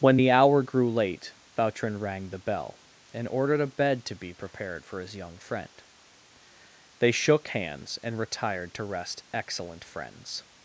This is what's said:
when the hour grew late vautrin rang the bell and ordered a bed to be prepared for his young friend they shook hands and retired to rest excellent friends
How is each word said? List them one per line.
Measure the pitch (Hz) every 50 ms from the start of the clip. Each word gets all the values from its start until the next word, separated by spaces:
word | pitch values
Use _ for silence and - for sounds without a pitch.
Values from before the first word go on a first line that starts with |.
when | - 131 131
the | 131 127 127
hour | 123 127 139 143 143 143
grew | 127 - - 127 123 120
late | 113 117 107 95 85 - - - - - _ - _
vautrin | - 113 110 - - - 110 104 101
rang | 104 101 95 95 95 92
the | 95 95
bell | - 113 104 87 65 - - - - _ - _ _ -
and | - 117 120
ordered | - - 131 135 139 151 147
a | 147
bed | 139 - - 139 143 135 123 -
to | - -
be | - 95 87
prepared | 85 - 101 95 - - 107 95 87 78 -
for | - - 95
his | 92 90 104
young | 98 90 85 82 92
friend | - - 120 104 82 - _ - - _ _ _ _ _ _ _ _ _ _ - - - - - - - - - _ _ _ _
they | 120 120
shook | 117 - - - 131 - -
hands | - - 117 92 80 71 71 - - - - -
and | 117 117 110
retired | 113 - - - - 107 98 90 87 85 -
to | - 110
rest | 101 98 87 87 - - - - -
excellent | - 113 - - - - 90 87 82 85
friends | - - - 87 69 57 - - - - - - - _ _ -